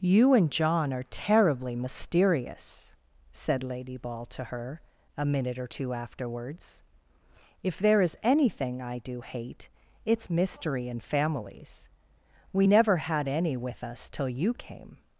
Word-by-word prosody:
"You 215 +9 +7
and 195 -11 +6
John 155 -1 +2
are 130 0 -5
terribly 140 - +3
mysterious," 140 +4 -1 0.4
said 130 - -1
Lady 130 0 -7
Ball 120 -1 -8
to 130 - -6
her, 125 +6 -8 0.3
a 145 - -2
minute 130 -3 -1
or 125 - -5
two 125 +1 -5
afterwards. 120 +4 -8 0.8
"If 185 -3 -2
there 210 +1 +5
is 175 -3 +2
anything 215 - +2
I 125 0 -6
do 125 +1 -8
hate 120 0 -10 0.4
it's 225 -3 +1
mystery 165 -7 -1
in 120 -1 -6
families. 145 -4 -3 0.7
We 195 0 +5
never 205 -1 +7
had 155 -3 -1
any 155 +1 0
with 125 0 -6
us 120 -2 -7
till 135 - -3
you 145 - 0
came." - - -15
135 Hz, 140 wpm, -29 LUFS, 125-180 Hz, 0.8 s, You